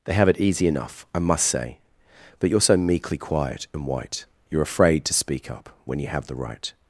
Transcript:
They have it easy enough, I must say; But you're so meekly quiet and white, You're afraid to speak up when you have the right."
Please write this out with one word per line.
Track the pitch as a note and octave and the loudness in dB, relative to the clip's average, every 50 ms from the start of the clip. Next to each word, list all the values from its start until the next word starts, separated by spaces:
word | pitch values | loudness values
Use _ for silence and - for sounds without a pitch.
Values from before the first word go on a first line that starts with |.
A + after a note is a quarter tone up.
| _ | _
They | - F2+ | 0 4
have | G#2 G2+ F#2 | 4 6 6
it | F2 - | 4 4
easy | G2 G2+ F2+ - F#2 | 2 0 2 2 2
enough, | E2+ D2+ C2+ A#1 - - - - _ - | 2 2 0 -4 -8 -14 -20 -18 _ -4
I | F2 | -2
must | E2+ E2+ E2+ D2+ - | 0 0 2 2 0
say; | - - C2 A#1+ A#1+ A#1+ _ _ _ _ _ _ _ _ - - - - _ | 0 0 -2 -4 -6 -12 _ _ _ _ _ _ _ _ -20 -20 -20 -6 _
But | - | 0
you're | F2+ G#2 G#2 | 2 2 2
so | - - G2+ F2+ | 4 4 4 4
meekly | F2+ F2 F2+ E2 - - E2 C#2+ | 6 2 2 0 0 -4 -6 -6
quiet | - - D#2+ D2+ C#2 C2 A#1+ - - _ - | -4 -2 -2 -2 0 -2 -6 -10 -12 _ -8
and | D2+ C#2+ | -8 -6
white, | C#2 C2 B1+ A1+ - - - - _ _ _ _ _ | -4 -6 -6 -6 -8 -12 -12 -12 _ _ _ _ _
You're | D#2+ D#2 D2+ | 0 0 0
afraid | - - - F#2+ E2+ D#2+ D#2 - | 0 4 4 4 6 6 2 0
to | - - | -2 -2
speak | - - - C#2+ C2 - - | -2 -2 -2 -6 -6 -6 -10
up | A#1 - - - _ _ _ | -14 -14 -14 -20 _ _ _
when | B1 B1+ C#2+ | -6 -6 -6
you | C#2 C#2+ | -4 -4
have | - C#2+ B1+ | -4 -6 -6
the | - C2+ | -6 -8
right." | B1 B1+ A#1 A1+ - - - - _ _ | -8 -8 -10 -10 -10 -12 -12 -12 _ _